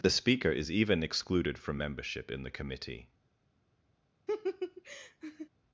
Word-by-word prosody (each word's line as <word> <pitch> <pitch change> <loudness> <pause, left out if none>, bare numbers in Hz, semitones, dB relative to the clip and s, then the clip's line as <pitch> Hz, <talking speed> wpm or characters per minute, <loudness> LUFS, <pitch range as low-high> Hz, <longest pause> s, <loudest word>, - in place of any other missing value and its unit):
The 95 - +7
Speaker 125 +6 +5
is 75 +1 -1
even 105 -5 +4
excluded 85 +3 +1
from 75 -2 -4
membership 75 -2 -5
in 65 0 -6
the 65 - -9
committee. 65 -2 -8
80 Hz, 105 wpm, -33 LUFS, 70-95 Hz, -, The